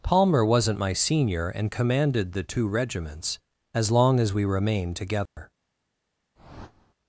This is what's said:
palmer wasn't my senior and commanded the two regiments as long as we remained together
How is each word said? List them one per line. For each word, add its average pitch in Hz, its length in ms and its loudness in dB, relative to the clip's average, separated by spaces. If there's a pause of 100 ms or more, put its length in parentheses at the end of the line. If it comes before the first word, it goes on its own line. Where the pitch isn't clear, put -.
palmer 180 400 4
wasn't 110 360 2
my 95 140 0
senior 92 560 0
and 104 220 -4
commanded 123 640 0
the 95 100 -4
two 113 240 -2
regiments 95 720 -4 (340)
as 110 180 0
long 127 280 4
as 107 140 0
we 101 100 0
remained 98 540 0
together 101 540 -6 (1600)